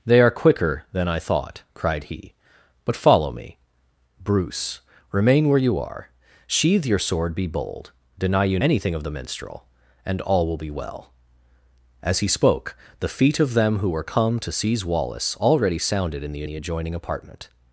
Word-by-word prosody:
"They 120 0 +8
are 120 -1 +7
quicker 90 - +2
than 90 -1 -2
I 85 -1 -1
thought!" - - -3
cried - - -2
he; - - -13 0.5
"but - - -1
follow 75 -3 +5
me. - - -14 0.6
Bruce, 95 -2 -2 0.3
remain 130 +10 +5
where 140 -1 +5
you 125 -2 +2
are: - - -8 0.4
sheathe 170 -1 +3
your 105 -4 +3
sword 80 -2 -2
be 95 - -2
bold; 80 - -7 0.3
deny 95 +1 +1
you 95 -1 +1
anything 85 - +1
of 80 - -5
the 75 - -6
minstrel, 65 -3 -10 0.4
and 95 -1 -3
all 95 -3 +1
will 80 -1 -4
be 80 0 -9
well." 70 -3 -10 0.9
As - - 0
he - - -1
spoke, - - +2 0.2
the - - -2
feet 145 +4 +2
of 140 -6 +2
them 110 -3 +3
who 100 -2 0
were 80 -2 -4
come 115 0 +1
to - - -7
seize 110 -1 -1
Wallace 85 -8 -2
already 85 - +3
sounded 90 -9 -1
in 75 - -7
the 75 0 -8
the 75 +1 -8
adjoining 80 +1 -5
apartment. 85 - -9
95 Hz, 175 wpm, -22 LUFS, 80-115 Hz, 0.9 s, They